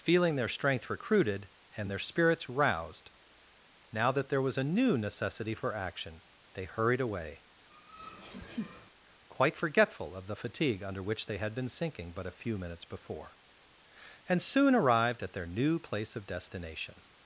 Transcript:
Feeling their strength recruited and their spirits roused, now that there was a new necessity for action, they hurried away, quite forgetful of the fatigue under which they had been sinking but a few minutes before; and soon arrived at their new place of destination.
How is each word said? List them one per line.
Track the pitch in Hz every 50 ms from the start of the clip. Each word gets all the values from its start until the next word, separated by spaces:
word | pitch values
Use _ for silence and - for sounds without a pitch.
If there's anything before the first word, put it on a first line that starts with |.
Feeling | _ - 170 180 175 170 151
their | 135 117
strength | 110 - - - 139 135 117 - -
recruited | 107 - - - 214 208 156 107 98 101 101 - - - - - -
and | - 104 98
their | 101 95
spirits | - - - - 170 165 165 - - -
roused, | 120 139 147 131 95 82 82 82 80 - - - - - - - - - - - - - - - - - - -
now | - 110 113 127
that | 131 143 135 -
there | 143 135
was | 135 135 120
a | 139 131
new | 143 170 226 262 247 175
necessity | 120 107 104 - - 113 98 - - - 107 110
for | - - 113 104
action, | 107 95 90 - - - 85 80 82 - - - - - - -
they | 98 95
hurried | 90 - - 113 117 123 123
away, | 131 117 101 90 82 78 76 - - - - - - - - - - - - - - - - - - - - - - - - - 202 - - - - - - - - - - - - -
quite | - - 131 156 -
forgetful | - - 156 143 214 214 - - - 90 76 87
of | 95 92
the | 98 104 -
fatigue | - 117 - - 165 139 107 92
under | 98 98 95 98 92
which | 101 110 - -
they | - 107
had | 92 107 107 110
been | 123 127 120
sinking | - - 170 165 - - 85 87 85
but | 95 92
a | 90 - -
few | - 117 110
minutes | 98 90 85 85 - -
before; | - - - - - 101 78 73 - - - - - - - - - - - - - - - - - - - -
and | - 180 175
soon | - - - 269 277 277 254
arrived | 240 160 127 117 113 113 120 123 -
at | 104 90 -
their | 98 87
new | 85 87 110 131 151 165 160
place | - - - 104 110 - -
of | 117 101
destination. | - 92 90 - - - 92 85 82 80 - - - - - - - - - -